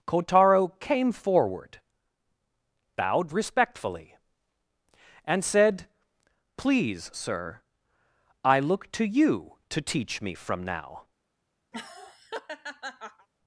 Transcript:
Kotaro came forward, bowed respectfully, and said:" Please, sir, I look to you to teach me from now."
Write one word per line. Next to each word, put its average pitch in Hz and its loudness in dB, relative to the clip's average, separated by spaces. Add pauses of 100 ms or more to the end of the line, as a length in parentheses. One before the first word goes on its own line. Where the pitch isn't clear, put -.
Kotaro 185 4
came 254 0
forward, 131 0 (1160)
bowed 123 -2
respectfully, 156 -4 (1040)
and 175 -2
said:" 208 2 (720)
Please, 139 0
sir, 87 -8 (800)
I 135 6
look 156 -2
to 226 0
you 202 0 (100)
to 160 -4
teach - -6
me 98 -6
from 90 -6
now." 82 -8 (2500)